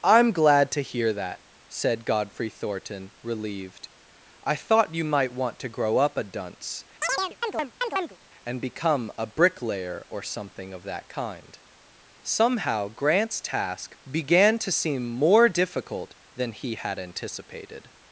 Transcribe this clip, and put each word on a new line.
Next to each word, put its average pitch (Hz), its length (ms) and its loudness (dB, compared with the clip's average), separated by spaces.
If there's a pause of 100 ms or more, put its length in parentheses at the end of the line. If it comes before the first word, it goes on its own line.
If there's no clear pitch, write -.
"I'm 226 280 8
glad 147 400 6
to 147 100 -2
hear 117 320 0
that," 95 300 -6 (240)
said 117 380 -2
Godfrey 107 440 0
Thornton, 98 600 -8 (100)
relieved. 107 680 -6 (540)
"I 147 120 0
thought 214 400 2
you 165 100 -2
might 143 260 2
want 123 280 -4
to 127 100 -8
grow 113 280 0
up 143 200 2
a 120 60 -2
dunce, 95 600 -10 (1600)
and 123 160 -4
become 127 580 0
a 110 80 -2
bricklayer 107 840 0
or 101 120 -6
something 95 500 -10
of 92 120 -12
that 90 240 -8
kind." 107 500 -8 (640)
Somehow 160 640 0
Grant's 160 540 0
task 98 560 -6 (120)
began 170 500 4
to - 120 -6
seem 135 380 -2
more 175 400 6
difficult 135 720 -2 (180)
than 120 180 -4
he 113 220 -4
had 98 240 -4
anticipated. - 920 -12 (200)